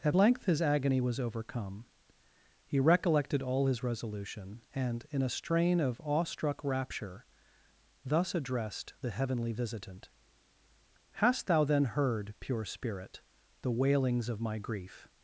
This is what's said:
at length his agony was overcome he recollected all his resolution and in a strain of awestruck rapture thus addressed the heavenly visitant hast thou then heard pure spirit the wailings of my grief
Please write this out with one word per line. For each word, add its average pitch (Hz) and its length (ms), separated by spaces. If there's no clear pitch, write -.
at 151 120
length 220 300
his 160 160
agony 139 400
was 123 180
overcome 110 640
he 139 140
recollected 151 640
all 131 240
his 127 180
resolution 104 800
and 123 380
in 135 100
a 127 80
strain 170 520
of 131 220
awestruck 151 640
rapture 127 640
thus 156 300
addressed 127 680
the 123 100
heavenly 117 420
visitant 104 560
hast - 340
thou 156 160
then 143 220
heard 113 540
pure 113 260
spirit 98 560
the 127 100
wailings 127 580
of 107 120
my 110 180
grief 101 480